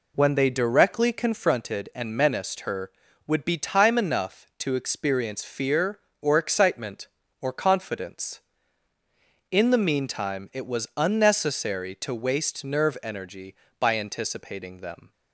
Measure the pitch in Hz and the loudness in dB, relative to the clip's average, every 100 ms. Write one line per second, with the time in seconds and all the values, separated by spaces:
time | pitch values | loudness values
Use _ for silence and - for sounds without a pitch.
0 | _ - 143 139 135 131 120 127 190 - | _ 2 2 4 2 2 2 6 4 4
1 | 240 233 233 220 170 123 - 104 98 131 | 0 0 -2 0 0 0 -2 -6 -6 -8
2 | 113 113 147 110 95 - - 95 95 _ | -4 2 2 2 -6 -8 -4 -4 -6 _
3 | _ _ - 151 170 170 - 196 220 240 | _ _ -2 -2 0 -4 0 4 4 4
4 | 190 117 95 - _ _ - 131 - - | 0 -2 -2 -8 _ _ -2 -2 -2 -4
5 | 147 131 113 107 - - 135 151 190 208 | 0 0 -2 -6 -12 -4 0 2 0 -6
6 | _ _ 147 151 - - 185 - 107 98 | _ _ 2 2 2 2 2 2 -10 -10
7 | - _ _ _ 131 - 190 190 - 113 | -18 _ _ _ -8 -2 2 2 0 -8
8 | 87 - - - _ _ _ _ _ _ | -8 -8 -12 -12 _ _ _ _ _ _
9 | _ _ _ _ _ 190 233 247 190 147 | _ _ _ _ _ 2 4 4 4 0
10 | 135 - 101 98 98 131 110 120 110 - | 0 -4 -4 -6 -8 -10 -4 -4 -4 -2
11 | 160 220 208 202 151 - 110 95 92 92 | 0 4 4 4 -2 -2 -4 -4 -6 -8
12 | - 120 127 143 - - 139 143 156 127 | -6 -4 -2 -2 -4 -8 -4 0 0 0
13 | 113 104 92 98 95 _ _ _ 120 113 | -8 -8 -10 -12 -14 _ _ _ 2 2
14 | 104 - 110 - - 98 90 92 90 85 | -4 -6 -6 -6 -10 -10 -10 -10 -12 -12
15 | 98 _ _ | -18 _ _